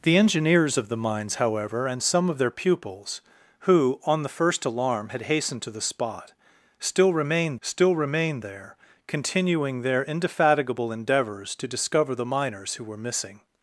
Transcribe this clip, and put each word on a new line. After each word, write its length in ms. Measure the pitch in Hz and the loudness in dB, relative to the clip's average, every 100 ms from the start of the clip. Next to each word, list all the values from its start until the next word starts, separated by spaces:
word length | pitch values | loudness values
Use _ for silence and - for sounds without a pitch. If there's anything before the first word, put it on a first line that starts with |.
The 140 | 165 175 | 6 6
engineers 600 | 214 165 156 175 151 131 | 6 4 4 4 4 0
of 100 | 104 | -2
the 80 | 113 | -2
mines, 380 | 113 107 104 | -2 -2 -6
however, 500 | - 120 110 104 120 | 0 0 0 -4 -4
and 160 | 131 127 | -4 -2
some 260 | - 175 180 | 0 2 2
of 120 | 139 | 2
their 120 | 123 | 0
pupils, 720 | - 185 175 107 95 101 - _ _ _ _ | 0 0 0 -2 -12 -14 -14 _ _ _ _
who, 380 | - 175 131 135 | 4 4 4 0
on 200 | - 156 | 0 0
the 60 | 143 | -2
first 360 | - 170 170 | 0 0 0
alarm, 440 | 135 117 127 113 110 | -4 -2 -2 -2 -4
had 140 | 127 | -10
hastened 380 | 110 156 - 120 | -2 -2 -2 -8
to 80 | - | -10
the 100 | 107 | -8
spot, 500 | - - 117 101 - _ _ _ _ _ | -8 -4 -6 -6 -16 _ _ _ _ _
still 340 | - - 190 | -4 4 4
remained 460 | 160 147 165 165 123 | 4 0 0 0 -4
still 340 | - - 180 165 | -8 2 2 4
remained 480 | 143 151 165 135 | 0 0 -2 -4
there, 340 | 104 98 95 - _ _ - | -8 -12 -16 -20 _ _ -8
continuing 760 | 151 - 185 180 165 139 127 | -6 -2 0 2 2 0 -2
their 240 | 123 127 | 0 0
indefatigable 880 | 139 156 170 - 156 147 127 123 117 | 0 -2 -4 4 4 6 2 -2 -4
endeavors 640 | 113 110 139 113 101 101 - | -4 0 2 0 -6 -10 -8
to 120 | 123 | -6
discover 460 | 123 - 156 139 | -6 0 0 0
the 120 | 123 120 | -2 -2
miners 480 | 135 139 101 95 | -2 -4 -6 -10
who 100 | - | -10
were 140 | 110 104 | -10 -8
missing. 420 | 117 117 98 101 _ _ | -6 -6 -8 -14 _ _